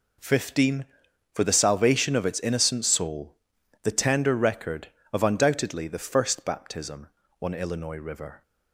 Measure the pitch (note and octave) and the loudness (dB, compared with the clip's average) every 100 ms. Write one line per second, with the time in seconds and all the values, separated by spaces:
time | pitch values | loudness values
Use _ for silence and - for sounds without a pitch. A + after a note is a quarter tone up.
0 | _ _ - C3+ - - C3+ C3+ C3 _ | _ _ 0 0 2 0 2 0 -8 _
1 | _ _ _ - G2 - G#2 G2+ A#2 B2+ | _ _ _ 0 2 4 4 4 4 4
2 | - C3+ F#2+ - A#2 A#2+ - B2 - - | 2 0 0 -2 -2 0 0 0 0 0
3 | E2 D2+ D2 _ _ _ _ _ G#2+ - | -2 -6 -12 _ _ _ _ _ -2 0
4 | C3+ C#3 C#3 B2 A2+ G#2+ - D#2 - _ | 2 2 2 2 2 0 -8 -8 -10 _
5 | _ G#2 G#2 G#2 C#3 C#3+ A2 E2+ D#2+ D#2 | _ 0 2 4 2 2 -4 -6 -6 -8
6 | - C3+ A#2+ - - D2+ - E2 D2+ D2 | 0 0 0 -4 -4 -6 -8 -12 -10 -12
7 | C#2+ _ _ _ F2+ F2 F2+ E2+ D#2+ D#2 | -16 _ _ _ -6 -4 -6 -6 -6 -10
8 | D#2 D2+ D2+ - _ _ _ | -10 -10 -12 -14 _ _ _